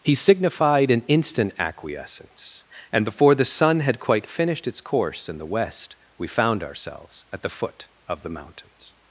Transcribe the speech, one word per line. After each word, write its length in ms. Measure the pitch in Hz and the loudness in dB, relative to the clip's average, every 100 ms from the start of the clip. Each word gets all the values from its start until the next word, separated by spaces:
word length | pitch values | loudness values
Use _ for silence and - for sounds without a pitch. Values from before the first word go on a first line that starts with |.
He 120 | - | 2
signified 720 | 139 - 190 180 - 151 143 135 | 4 4 4 2 2 2 4 4
an 140 | 117 113 | 2 4
instant 460 | 156 156 - 101 - | 2 2 0 -2 -2
acquiescence, 1040 | 82 - 78 71 - - - - - - _ - - | -6 -6 -10 -10 -12 -16 -18 -16 -14 -16 _ -20 -2
and 140 | 113 | 0
before 300 | 107 - 143 | 0 4 4
the 100 | 139 | 6
sun 360 | 123 - 156 165 | 2 2 2 4
had 180 | 139 113 | 0 -2
quite 260 | - 110 | 0 0
finished 420 | - - 170 156 123 | 0 -2 -2 -2 -6
its 140 | - | -10
course 480 | - 135 85 - - | -2 0 0 -4 -10
in 80 | 78 | -10
the 80 | |
west 500 | 78 110 90 - - - _ _ | -6 -4 -4 -6 -16 -18 _ _
we 100 | 87 | -4
found 360 | - 117 107 | 0 2 0
ourselves 640 | 73 73 - 71 78 - - | -4 -10 -12 -14 -16 -16 -14
at 120 | 95 | -10
the 60 | - | -10
foot 380 | - 82 - - _ - | -6 -8 -8 -20 _ -10
of 160 | 80 | -10
the 60 | 82 | -8
mountains. 680 | 80 76 - _ _ - _ _ | -12 -14 -20 _ _ -20 _ _